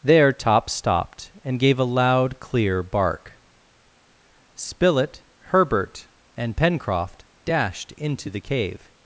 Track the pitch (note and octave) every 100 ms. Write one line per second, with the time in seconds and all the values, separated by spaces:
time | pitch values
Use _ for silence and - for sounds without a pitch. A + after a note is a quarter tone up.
0 | C3 D#3+ C#3 C3 A#2 A2 - - A#2 F2
1 | E2+ - - - C3+ B2+ C3+ C3 B2+ B2+
2 | B2+ B2+ C3 C3 - B2 G#2 F#2 F2 G#2
3 | F#2 - - - _ _ _ _ _ _
4 | _ _ _ _ _ - - - F3+ C#3
5 | D3 - _ _ - F#3 E3 G#2 F2+ -
6 | - _ _ - A#2 - E3 F3 - F2+
7 | F2 - _ _ - E3 G#2 - - -
8 | D3+ C3+ - G2 - C3+ F#2 F#2+ - _